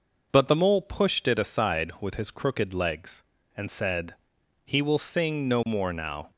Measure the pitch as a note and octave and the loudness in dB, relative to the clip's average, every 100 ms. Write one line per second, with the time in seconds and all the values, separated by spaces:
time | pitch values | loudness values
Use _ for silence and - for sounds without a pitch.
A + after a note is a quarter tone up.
0 | _ _ _ C#3 C3 D3+ F#3+ G3+ - - | _ _ _ 4 6 4 6 4 0 0
1 | G3 - C3+ A2 G2+ - G#2+ D#2+ E2 - | 0 2 2 2 0 0 0 0 -4 -6
2 | G2 - G#2+ - C#3 - G2 F#2 F2 D#2+ | -6 -6 -8 -4 -4 -2 -4 -2 -2 -4
3 | - - _ _ _ - G#2 - G2+ F2 | -12 -18 _ _ _ -12 -10 -4 -2 -2
4 | E2+ - _ _ _ _ - C#3 D3 D3+ | -6 -14 _ _ _ _ -2 -2 2 0
5 | - F3+ D#3+ D3+ C3+ A#2+ A2+ G#2+ F#2 E2 | 0 -2 -2 -2 0 0 0 -2 -2 -4
6 | D#2 D2 D#2 | -6 -8 -10